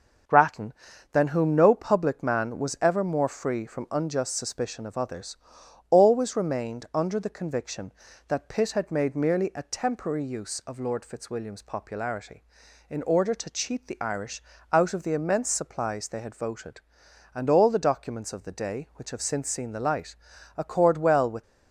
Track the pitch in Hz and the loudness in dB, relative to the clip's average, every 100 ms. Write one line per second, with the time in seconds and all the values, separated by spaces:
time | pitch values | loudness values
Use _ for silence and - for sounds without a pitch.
0 | _ _ _ 143 156 - 107 - - - | _ _ _ 6 6 0 -12 -12 -20 -20
1 | _ 147 147 160 160 151 180 226 - 202 | _ 0 2 2 2 8 6 6 2 0
2 | 160 - 131 117 113 113 135 - 165 185 | 2 -2 -2 0 -2 -4 -6 0 0 2
3 | 190 156 139 - 139 123 113 - 117 147 | -2 -2 -2 -2 -4 -4 -6 -10 -6 -4
4 | 160 143 127 - 120 - 120 - 110 127 | -2 -4 -4 -6 -8 -6 -8 -6 -8 -6
5 | 127 87 - - _ - - - _ 175 | -6 -8 -12 -18 _ -20 -20 -20 _ 8
6 | 208 240 254 226 175 131 117 117 120 151 | 8 6 0 -2 -2 -2 -4 -8 -4 -2
7 | 175 214 202 - 175 135 - - 95 _ | -2 -2 -6 -6 -4 -4 -6 -10 -12 _
8 | - - _ 139 _ - 220 208 185 156 | -20 -20 _ -4 _ -2 0 -2 -2 0
9 | 143 143 151 180 190 - - - 247 240 | 0 0 0 2 0 -6 -10 -4 -4 -2
10 | 170 151 135 120 101 - - 127 123 120 | -4 -4 -4 -8 -8 -12 -12 -6 -2 -4
11 | - 117 - 120 110 101 - 107 - 104 | -4 -16 -8 -6 -6 -12 -8 -10 -8 -6
12 | 117 107 - - _ _ - - _ 151 | -4 -6 -10 -20 _ _ -20 -20 _ -8
13 | 151 170 190 233 - - - 247 - - | 2 2 2 -4 -6 -8 -6 -6 -8 -6
14 | 113 101 107 - - - _ 160 180 185 | -4 -4 -6 -12 -16 -20 _ 4 4 -2
15 | 165 156 160 202 247 - - - 113 107 | -4 -2 0 0 0 -4 -6 -6 -4 -4
16 | - 113 113 - 113 113 85 - _ _ | -8 -10 -10 -6 -6 -6 -14 -20 _ _
17 | _ - - 123 131 156 220 226 156 135 | _ -20 -14 -4 4 6 6 4 2 0
18 | - 117 107 101 95 92 104 110 156 - | -6 -8 -8 -10 -12 -6 -6 -6 -10 -16
19 | - 117 - 143 135 - 120 107 135 143 | -12 -8 -4 -4 -4 -6 -6 -4 -2 -2
20 | 82 - - - - - 156 - 170 156 | -6 -20 -20 -20 -14 -10 -6 4 4 6
21 | 160 147 123 113 _ _ _ | 4 4 2 -4 _ _ _